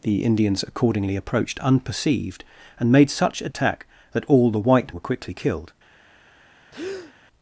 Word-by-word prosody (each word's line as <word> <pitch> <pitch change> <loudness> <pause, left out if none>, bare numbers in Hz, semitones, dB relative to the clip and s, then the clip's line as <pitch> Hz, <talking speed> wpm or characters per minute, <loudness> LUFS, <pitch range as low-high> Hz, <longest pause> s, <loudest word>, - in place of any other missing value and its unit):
The 105 -3 -1
Indians 110 -4 +1
accordingly 105 -5 -1
approached 95 - -3
unperceived 130 -1 -1 0.4
and 120 0 +1
made 140 +2 +7
such 145 - -1
a - - -6
attack - - -3 0.3
that - - -4
all 125 -5 +5
the 110 - -2
white 125 -4 +2
were 85 - -11
quickly 125 +6 -7
killed. - - -5
115 Hz, 140 wpm, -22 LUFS, 105-130 Hz, 0.4 s, made